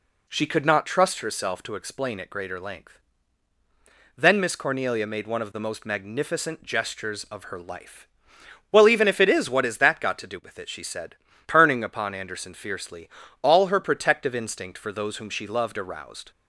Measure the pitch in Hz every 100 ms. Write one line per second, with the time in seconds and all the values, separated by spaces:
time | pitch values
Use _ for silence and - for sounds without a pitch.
0 | _ _ _ - 151 160 143 151 - -
1 | 185 - 110 - 98 90 - 101 - -
2 | 131 101 87 101 95 92 95 87 - _
3 | _ _ _ _ _ _ _ _ _ _
4 | _ - 156 202 180 - 139 131 127 117
5 | 107 107 104 113 104 107 110 107 110 104
6 | 98 117 143 165 165 156 - 113 110 -
7 | 110 104 - 104 - 92 87 90 - -
8 | _ _ _ - - - _ 214 214 226
9 | 214 190 190 330 170 131 127 107 139 160
10 | 101 92 98 95 - - - - 85 92
11 | 80 - _ _ - 160 160 123 113 -
12 | 101 98 92 92 92 87 107 95 - 85
13 | 82 - - _ 135 170 190 196 - 143
14 | - 147 139 120 110 - 92 90 107 101
15 | 104 - 107 - 104 117 113 - 92 80
16 | 65 - - _